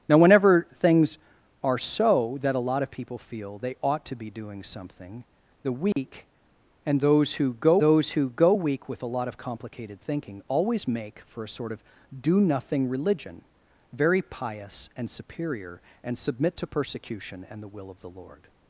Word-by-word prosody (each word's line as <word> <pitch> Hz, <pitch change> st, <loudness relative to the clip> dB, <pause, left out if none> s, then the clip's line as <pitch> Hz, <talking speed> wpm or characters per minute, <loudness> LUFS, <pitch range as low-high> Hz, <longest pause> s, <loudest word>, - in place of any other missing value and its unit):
Now 150 Hz, -, +8 dB
whenever 185 Hz, 0 st, +9 dB
things 165 Hz, -3 st, +4 dB, 0.5 s
are 130 Hz, -2 st, +1 dB
so 135 Hz, -, +2 dB
that 135 Hz, -1 st, 0 dB
a -, -, +1 dB
lot 130 Hz, +3 st, -1 dB
of 135 Hz, -, -6 dB
people 125 Hz, -2 st, -10 dB
feel 105 Hz, -4 st, -12 dB
they 125 Hz, +3 st, -6 dB
ought 145 Hz, +2 st, -1 dB
to 135 Hz, -, -8 dB
be 110 Hz, -3 st, -11 dB
doing 105 Hz, -2 st, -12 dB
something, 95 Hz, +6 st, -12 dB, 0.4 s
the 135 Hz, -, -2 dB
weak, 140 Hz, 0 st, -4 dB, 0.6 s
and 145 Hz, -2 st, +1 dB
those 150 Hz, 0 st, +4 dB
who 135 Hz, -4 st, 0 dB
go 160 Hz, +9 st, +4 dB
those 155 Hz, 0 st, +4 dB
who 140 Hz, -4 st, 0 dB
go 170 Hz, +10 st, +5 dB
weak 150 Hz, -10 st, -1 dB
with 130 Hz, -, -9 dB
a 125 Hz, -, -5 dB
lot 125 Hz, +1 st, -4 dB
of -, -, -9 dB
complicated 115 Hz, -4 st, -11 dB
thinking, 125 Hz, -10 st, -7 dB
always 190 Hz, -, 0 dB
make 115 Hz, -3 st, -5 dB
for 115 Hz, -, -13 dB
a -, -, -12 dB
sort 115 Hz, +2 st, -8 dB
of 110 Hz, -, -10 dB, 0.4 s
do 165 Hz, +9 st, +2 dB
nothing 140 Hz, -6 st, +1 dB
religion, 135 Hz, -, -3 dB, 0.5 s
very 170 Hz, +6 st, +3 dB
pious 105 Hz, -, -10 dB
and 120 Hz, -3 st, -7 dB
superior, 110 Hz, -, -8 dB, 0.2 s
and 120 Hz, 0 st, -6 dB
submit 160 Hz, +6 st, -2 dB
to -, -, -6 dB
persecution 115 Hz, -, -7 dB
and 105 Hz, 0 st, -13 dB
the -, -, -13 dB
will 100 Hz, -1 st, -15 dB
of 95 Hz, 0 st, -19 dB
the 90 Hz, -, -14 dB
Lord. 90 Hz, -1 st, -20 dB
130 Hz, 180 wpm, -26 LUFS, 110-150 Hz, 0.6 s, whenever